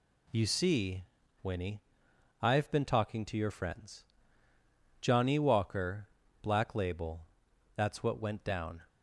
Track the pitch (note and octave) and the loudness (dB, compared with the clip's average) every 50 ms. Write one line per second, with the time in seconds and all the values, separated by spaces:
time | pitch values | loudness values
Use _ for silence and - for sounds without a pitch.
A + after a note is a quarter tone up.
0 | _ _ _ _ _ _ - A2+ A2 G2+ - - F3 F#3 E3 A#2+ G2 F#2+ F#2 F#2+ | _ _ _ _ _ _ 0 0 2 2 2 0 2 2 2 2 0 -2 -4 -6
1 | F2+ _ _ _ _ _ _ _ - F#2+ F#2 F2+ F2+ G2+ G#2 G2 _ _ _ _ | -10 _ _ _ _ _ _ _ -6 -4 -4 -2 -4 -6 -6 -8 _ _ _ _
2 | _ _ _ _ _ _ _ _ - A#2 B2+ D3 D3 - - D3+ C#3 - C#3 A#2 | _ _ _ _ _ _ _ _ 2 4 4 4 2 2 0 0 2 4 2 2
3 | G#2 - - A2+ G#2+ - - G#2+ G#2+ G#2 - - - F2 E2 - A2 G#2 - - | 2 2 -2 -6 -6 -4 -2 -2 -2 -2 -2 -4 -6 -6 -6 -8 -12 -18 -20 -20
4 | _ _ _ _ _ _ _ _ _ _ _ _ _ _ _ _ _ _ _ _ | _ _ _ _ _ _ _ _ _ _ _ _ _ _ _ _ _ _ _ _
5 | - - A#2+ A#2+ B2 C3 C#3+ D3+ D3 C#3 A#2 G#2 F2+ - - G2+ F#2 F2+ G2 G#2+ | 0 2 4 4 4 4 2 2 4 6 4 4 4 0 -2 -2 -2 -2 -4 -6
6 | G2+ _ _ _ _ _ _ _ - G#2 G#2 G#2+ A2+ - - A2 F#2+ F2+ F2 E2 | -10 _ _ _ _ _ _ _ -2 0 2 2 0 0 -2 -2 -2 -2 -2 -4
7 | E2+ D#2+ D#2+ E2 E2 _ _ _ _ _ _ _ _ _ _ - G#2+ G#2 - - | -6 -6 -6 -10 -14 _ _ _ _ _ _ _ _ _ _ -2 -2 -2 -2 -2
8 | - A#2 - - G#2+ G#2+ G#2+ G2+ _ G#2 G2 F2+ E2 D#2+ E2+ E2 - _ _ _ | -2 -2 -2 -2 -4 -4 -4 -4 _ -4 -4 -4 -4 -6 -10 -14 -18 _ _ _